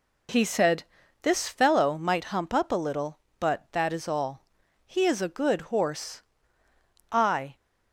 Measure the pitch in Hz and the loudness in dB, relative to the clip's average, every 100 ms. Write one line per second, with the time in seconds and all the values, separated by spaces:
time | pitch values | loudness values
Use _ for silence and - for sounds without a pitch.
0 | _ _ - 240 214 - 175 165 - _ | _ _ -2 0 0 2 2 2 -4 _
1 | _ _ 294 349 - - 269 302 143 156 | _ _ -2 0 -4 2 4 4 2 0
2 | 170 180 - 196 170 262 349 202 151 143 | -2 -2 -2 -6 -2 -2 0 -2 -2 -4
3 | 147 - _ _ 165 147 _ 170 165 160 | -6 -10 _ _ -2 -2 _ -2 -2 -2
4 | 165 151 135 135 _ _ _ _ _ 359 | -4 -2 -2 -6 _ _ _ _ _ 0
5 | 370 220 185 - 294 180 160 226 156 151 | 0 0 -4 -2 0 0 -2 -2 -2 -4
6 | - - _ _ _ _ _ _ _ _ | -12 -16 _ _ _ _ _ _ _ _
7 | _ 226 214 156 139 - _ _ _ | _ 0 2 0 -6 -18 _ _ _